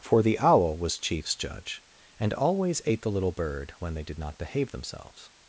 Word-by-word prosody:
For 115 - +5
the 110 0 +3
Owl 80 -3 +7
was 85 0 -1
chiefs 80 -2 -1
judge, - - -7 0.4
and 105 -2 0
always 180 -2 +2
ate 110 0 +1
the 110 - 0
little 95 -2 0
bird 75 -6 -5
when 85 -2 -6
they 80 - -6
did 75 +1 -10
not 75 -1 -9
behave 135 - -3
themselves. 65 - -12
85 Hz, 195 wpm, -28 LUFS, 80-110 Hz, 0.4 s, Owl